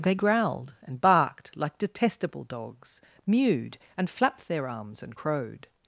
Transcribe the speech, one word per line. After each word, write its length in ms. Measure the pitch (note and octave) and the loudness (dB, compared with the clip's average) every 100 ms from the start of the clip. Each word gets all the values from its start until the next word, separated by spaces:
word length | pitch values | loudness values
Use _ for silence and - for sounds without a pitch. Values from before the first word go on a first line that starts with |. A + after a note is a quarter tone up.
They 120 | F3+ | 0
growled 600 | F#3+ G3+ A3+ G3 B2+ C3 - | 2 2 2 0 -2 -10 -18
and 160 | - B2+ | -12 2
barked 500 | F#3 F3 C3+ - - - | 6 6 4 -2 -18 -6
like 200 | D3 _ | -6 _
detestable 680 | G3+ - A#3 - D#3+ C#3+ | -6 0 0 0 -6 -6
dogs, 560 | B2 A#2+ A2+ A2+ - - _ _ - | -10 -10 -10 -14 -20 -20 _ _ 0
mewed, 520 | A3+ C4+ C#3 A2+ - - - | 2 4 2 -2 -14 -14 -6
and 140 | F#3 | -6
flapped 360 | - C4 - - | 0 0 0 -6
their 220 | E3 C3 | -4 -4
arms 340 | A2+ G#2 A2 | -8 -10 -12
and 140 | A#2+ | -14
crowed. 540 | A2+ D3+ D3 A2+ G#2+ - _ | -6 -2 -2 -4 -12 -20 _